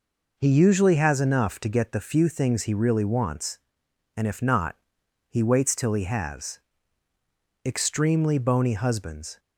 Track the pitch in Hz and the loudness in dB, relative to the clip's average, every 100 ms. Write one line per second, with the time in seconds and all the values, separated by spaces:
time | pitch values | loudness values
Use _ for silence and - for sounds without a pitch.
0 | _ _ _ _ 143 135 185 185 196 156 | _ _ _ _ 2 6 6 6 4 4
1 | 156 135 135 135 101 - 110 117 113 107 | 2 2 2 2 0 -2 -2 -2 -2 -4
2 | - 151 165 - 131 117 - 104 117 110 | -2 0 0 0 0 0 -2 0 0 2
3 | 104 120 101 73 - - _ _ _ _ | 0 -2 -2 -6 -10 -12 _ _ _ _
4 | _ - 110 - 123 120 82 - _ _ | _ -6 -6 -4 -2 0 -2 -10 _ _
5 | _ _ _ 120 113 127 139 - 117 107 | _ _ _ -2 2 2 0 -2 -2 -2
6 | 90 120 76 67 - - _ _ _ _ | -2 -4 -6 -10 -14 -16 _ _ _ _
7 | _ _ _ _ _ _ 131 - - - | _ _ _ _ _ _ -8 -4 -4 0
8 | 156 160 156 147 123 127 127 104 127 113 | 2 2 2 0 0 2 0 0 -2 -2
9 | 85 76 76 - _ | -6 -12 -14 -18 _